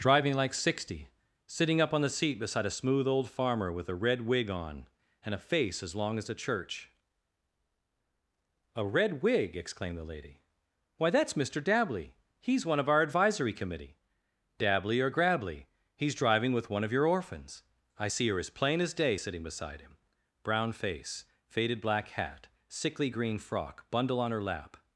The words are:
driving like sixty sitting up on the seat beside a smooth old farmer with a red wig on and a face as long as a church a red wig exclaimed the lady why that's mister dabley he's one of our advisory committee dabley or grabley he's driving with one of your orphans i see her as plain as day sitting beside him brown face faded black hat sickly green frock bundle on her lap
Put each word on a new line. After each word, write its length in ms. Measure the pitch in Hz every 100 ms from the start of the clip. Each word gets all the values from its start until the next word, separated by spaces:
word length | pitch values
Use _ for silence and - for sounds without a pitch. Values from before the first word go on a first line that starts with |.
driving 320 | 131 143 143
like 220 | 135 131
sixty 540 | - - - - 80 73 _ _ _
sitting 340 | _ - 160 160
up 140 | 151
on 80 | 156
the 80 | 143
seat 300 | - 160 113
beside 260 | 110 117
a 60 | 101
smooth 340 | - 131 135
old 240 | 131 135 123
farmer 420 | - 127 117 92
with 160 | 87 85
a 60 |
red 320 | 90 117 127
wig 240 | 113 127 107
on 380 | 92 80 71 67 _ _ _
and 140 | -
a 40 | 98
face 440 | - 170 107 -
as 100 | 92
long 240 | 95 104 110
as 100 | 101
a 60 |
church 560 | 110 - 107 82 - - _ _ _ _ _ _ _ _ _ _ _ _ _ _ _ _ _ _
a 80 | -
red 380 | 101 135 214 147
wig 340 | 190 240 98
exclaimed 440 | 85 80 - 92 85
the 120 | 80
lady 300 | 78 71 69 _ _ _ _ _ _
why 140 | 160
that's 260 | 247 302 -
mister 240 | 131 156
dabley 540 | 147 220 208 104 71 _ _ _
he's 260 | - 254
one 140 | 165 147
of 100 | 135
our 140 | 151
advisory 500 | 156 170 208 202 123
committee 420 | - 95 80 69 _ _ _ _ _ _ _
dabley 420 | 107 98 98 120
or 120 | 131
grabley 560 | 151 175 170 95 73 - _ _
he's 200 | _ 147
driving 360 | - 123 110 123
with 200 | 120 113
one 120 | 104
of 80 | 107
your 140 | 127
orphans 560 | 156 185 180 78 71 - _ _ _ -
i 80 |
see 240 | 104 - 120
her 100 | 92
as 100 | 82
plain 300 | - 135 165
as 140 | 175
day 240 | - 147
sitting 280 | 98 - 87
beside 380 | 80 - 76 73
him 160 | 73 71 _ _ _ _
brown 300 | - 110 113
face 520 | 107 104 78 - - - _ _
faded 340 | - 117 120
black 280 | 110 107 104
hat 400 | - 78 71 - _ _
sickly 400 | - 156 151 143
green 300 | 110 117 104
frock 500 | - 104 76 - _
bundle 320 | 117 127 123
on 100 | 120
her 120 | 113
lap 340 | 98 82 71 - _